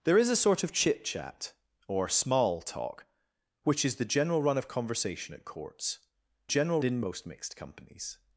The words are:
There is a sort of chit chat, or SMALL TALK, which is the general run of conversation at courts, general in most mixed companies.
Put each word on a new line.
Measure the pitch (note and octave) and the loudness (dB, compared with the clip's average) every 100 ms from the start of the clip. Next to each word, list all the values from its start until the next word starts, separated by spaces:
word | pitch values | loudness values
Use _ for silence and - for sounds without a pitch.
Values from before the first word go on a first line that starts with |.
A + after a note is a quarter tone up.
There | - G3 | 6 6
is | A#3+ | 6
a | |
sort | A#3+ G#3+ F#3 | 4 4 4
of | E3+ | 2
chit | - E3 - | 2 2 2
chat, | - F2 C#2 - - _ _ _ - | -2 -6 -8 -10 -14 _ _ _ -4
or | F#2+ F#2 | -2 2
SMALL | - C3 C3 A2 E2+ | 0 2 4 4 0
TALK, | - - B1 - - _ _ _ _ _ | -6 -8 -8 -10 -20 _ _ _ _ _
which | - D3 | 0 2
is | C#3 A2+ | 0 -2
the | G#2+ | -2
general | C#3+ D#3 E3 | 0 2 2
run | C#3+ C3+ | 2 0
of | - | -2
conversation | B2+ A#2 A#2 G#2 F2 - | -6 -4 -2 -4 -6 -10
at | - | -12
courts, | - E2 D2+ - - - _ _ _ _ - | -12 -10 -12 -8 -8 -8 _ _ _ _ -2
general | C#3+ D#3+ E3 | 0 2 0
in | B2+ B2 | 0 0
most | G2+ - | -4 -6
mixed | F2 C#2 - - | -12 -12 -14 -12
companies. | C#2 - - F2 - - _ | -16 -16 -20 -14 -14 -14 _